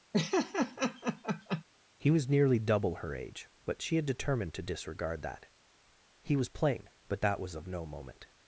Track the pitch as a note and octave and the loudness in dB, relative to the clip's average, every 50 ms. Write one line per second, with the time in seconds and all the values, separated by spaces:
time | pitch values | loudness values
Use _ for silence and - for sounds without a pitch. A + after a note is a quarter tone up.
0 | _ _ - G3 D#3+ - - F4+ - - - F#4+ C#4 - - - C4 A#3+ - - | _ _ 2 2 2 4 2 2 2 2 0 0 0 0 0 -2 -2 -2 -2 -2
1 | - A#3+ - - - - G3 - - - F#3 D#3+ - _ _ _ _ _ _ _ | -4 -4 -4 -4 -4 -4 -4 -4 -4 -4 -4 -4 -4 _ _ _ _ _ _ _
2 | - C#3+ D#3+ E3 C3+ B2 C#3+ C#3+ C#3+ C3+ B2+ A2+ A2 G#2+ A2 G#2 G#2 F#2 D#2+ - | 2 4 4 4 4 4 4 6 6 6 6 4 4 4 4 4 4 0 -2 -2
3 | - D#2+ C#2+ B1+ B1+ A1 G1+ - - - _ _ _ - F2 - - - D#3+ D#3+ | -6 -6 -6 -6 -6 -8 -10 -14 -16 -16 _ _ _ -4 -4 -4 -2 0 0 0
4 | D3+ C#3+ B2+ - - - C3+ A#2+ G2+ E2 - - E2+ F2+ E2+ - - D#2+ D#2 D#2 | 0 0 -4 -2 0 0 0 0 0 -4 -4 -6 -6 -6 -6 -6 -6 -10 -6 -4
5 | F2 D#2+ E2 D#2 D2 C#2+ A#1 - - - _ _ _ _ _ _ _ _ _ _ | -4 -4 -4 -4 -6 -8 -8 -10 -16 -20 _ _ _ _ _ _ _ _ _ _
6 | _ _ _ _ _ - D3 C#3 B2 - _ - E3 D3 A#2+ - - - _ _ | _ _ _ _ _ 0 0 0 0 -2 _ 0 0 0 0 -2 -6 -16 _ _
7 | _ - G2+ G2 - G2+ G2+ - F#2 F2+ E2 D#2 E2+ F2+ F#2 F2 E2 D#2 D2+ D2 | _ -6 -4 0 0 0 0 0 -4 -8 -8 -8 -8 -6 -6 -6 -6 -8 -8 -10
8 | C#2 C2 A1+ - - - _ _ _ | -10 -12 -16 -18 -20 -20 _ _ _